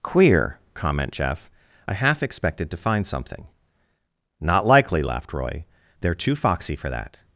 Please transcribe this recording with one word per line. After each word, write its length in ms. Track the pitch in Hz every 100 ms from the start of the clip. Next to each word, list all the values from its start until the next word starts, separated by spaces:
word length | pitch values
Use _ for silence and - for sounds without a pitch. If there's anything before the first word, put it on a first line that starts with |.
"Queer," 560 | - 175 185 85 52 - _
comment 380 | - 76 71 69
Jeff, 380 | - 67 67 - _ _ _ -
"I 60 |
half 300 | 98 135 151
expected 480 | - - 87 - 82
to 60 | 85
find 300 | 113 107 98
something." 400 | 67 - - - _ _ _ _ _ _ _ _ _
"Not 260 | 82 95 107
likely," 360 | 139 135 80
laughed 300 | 67 62 -
Roy, 320 | 73 64 69 - _ _ _
"they're 140 | 87
too 200 | 85 -
foxy 400 | 147 113 85 -
for 140 | 76 71
that." 280 | 60 53 - _